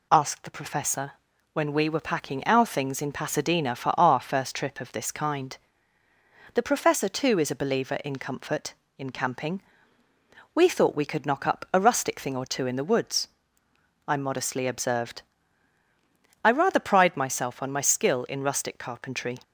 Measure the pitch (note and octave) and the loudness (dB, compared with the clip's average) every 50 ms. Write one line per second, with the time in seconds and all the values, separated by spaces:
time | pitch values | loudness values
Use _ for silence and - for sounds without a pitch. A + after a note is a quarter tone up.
0 | _ _ - D3+ D3 - - _ - - - - D3 - - D3 C3+ - - C#3 | _ _ 4 4 4 2 -8 _ -12 -16 -14 -12 -12 -6 -6 -4 -2 -2 -4 -4
1 | C#3 C#3+ - _ _ _ _ _ _ _ _ D#3+ D3+ D3 C#3+ D3+ D#3 D#3 D#3 D#3 | -6 -8 -12 _ _ _ _ _ _ _ _ -2 -2 0 2 2 2 2 0 -2
2 | - - F3 D#3 - - C#3+ C3+ - - A3 A#3 A#3 - - C#3+ C3+ C3+ C3+ - | -2 -2 -4 -4 -4 -6 -6 -2 2 4 6 6 6 4 2 -2 -2 -2 -4 -4
3 | D3+ D3 C#3 - G#3 - - D3+ C#3 D#3+ E3+ F3 D3+ B2 B2 - - D3 - - | -4 -4 -4 -6 -6 -2 -2 0 2 2 0 2 0 -2 -4 -2 -2 0 4 6
4 | F3 E3 C#3 A#2+ - - C#3+ C3+ B2+ - - - - C3+ _ - B2+ - - A2 | 6 6 6 4 2 -2 -2 -2 -2 -2 -6 -6 -6 -6 _ -10 -12 -8 -8 -6
5 | - - - - D#3 D3+ C#3+ C#3 C3 C3+ - - _ _ _ _ _ _ _ _ | -6 -6 -6 -4 -4 -4 -4 -4 -8 -10 -12 -16 _ _ _ _ _ _ _ _
6 | _ _ _ _ _ _ _ - - - _ A#3+ A#3+ - C#4+ - - A#3 G#3+ - | _ _ _ _ _ _ _ -20 -20 -4 _ -4 0 0 -2 2 4 2 4 4
7 | - F#3+ - - - C4 A3+ F3 D3 - C#3+ - C#3+ C#3 C3+ C3 C3 - C#3 - | -2 -2 -2 0 2 2 4 4 2 0 -2 -4 -2 -2 -2 -2 -2 -4 -6 -6
8 | - D3 C#3 C3+ - - C3 A#2 - - D3+ - _ - - _ _ _ _ - | -6 -8 -8 -6 -6 -8 -8 -8 -4 -4 -4 -4 _ -10 -14 _ _ _ _ -12
9 | C#3 C3+ - - C3+ B2+ B2 - - D3+ F3+ G3 _ _ _ _ _ _ _ _ | -12 -10 -6 -4 -4 -4 -4 -4 -6 -6 -6 -6 _ _ _ _ _ _ _ _
10 | _ _ _ _ _ _ _ - - _ _ D4+ F4 F4 - - F#3 - - D3 | _ _ _ _ _ _ _ -20 -20 _ _ 4 4 4 6 4 2 2 2 -2
11 | D3 - - D3+ B2+ C#3+ C#3 - - D#3 - - - _ - F#3+ F#3+ A#3 A#3+ - | -4 -2 -4 -4 -2 -2 -2 0 0 -4 -4 -4 -4 _ 0 4 6 4 4 4
12 | - - - - - C#3+ C3+ B2+ C3 - - - C3+ B2+ B2 C3 C#3 E3+ A#3 G#3 | -2 -4 -6 -4 -8 -6 -4 -4 -4 -4 -4 -4 -2 -2 -2 -4 0 2 2 2
13 | B2+ _ - - - - _ _ _ _ _ _ _ _ _ _ _ _ _ _ | 2 _ -2 -4 -4 -4 _ _ _ _ _ _ _ _ _ _ _ _ _ _
14 | _ - D3 C#3 C#3 C3+ C3 B2+ - - - C3+ B2+ B2+ B2 - - B2+ B2 A#2+ | _ -2 -2 0 0 -2 -4 -4 -4 -4 -4 -2 -2 -2 -4 -2 -2 0 0 0
15 | A#2+ - - - - _ _ _ _ _ _ _ _ _ _ _ _ _ _ _ | -2 -6 -10 -18 -20 _ _ _ _ _ _ _ _ _ _ _ _ _ _ _
16 | _ _ _ _ _ _ _ _ - G#3+ A#3+ C#4+ F4 G4 - C#4+ - - G#3 F#3+ | _ _ _ _ _ _ _ _ 2 2 4 4 2 4 2 0 2 4 6 6
17 | F3+ F3+ - C#3+ C3 C3 - - C#3 B2 - - C3+ C3+ C#3 C#3+ C#3 - - - | 6 6 4 -2 -4 -2 -2 -2 -4 -4 -4 -6 -8 -4 -4 -2 0 0 0 2
18 | - G3 C#3+ B2 B2+ - C#3+ C#3 C3+ C#3 C3 - - - - _ - - A#2+ - | 2 2 2 2 -2 -6 -8 -4 -2 -2 -2 -2 -6 -6 -10 _ -10 -12 -10 -10
19 | - - B2 - - B2 B2+ - - _ | -10 -10 -10 -6 -6 -8 -8 -8 -14 _